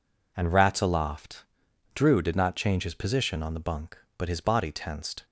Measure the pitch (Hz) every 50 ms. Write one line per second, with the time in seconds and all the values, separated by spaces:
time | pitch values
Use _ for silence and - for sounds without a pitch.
0 | _ _ _ _ _ _ _ - 90 82 85 98 95 98 - - 101 92 87 82
1 | 78 73 73 - - - - - - _ _ _ _ _ _ _ _ _ _ -
2 | 135 156 135 95 78 87 78 95 92 92 - - - 107 95 90 - 87 82 _
3 | - 98 120 135 - - - 78 80 80 80 82 82 87 80 73 78 - - -
4 | _ _ _ - 90 87 87 82 _ 107 113 117 82 78 - - - - 76 78
5 | 78 - - - - _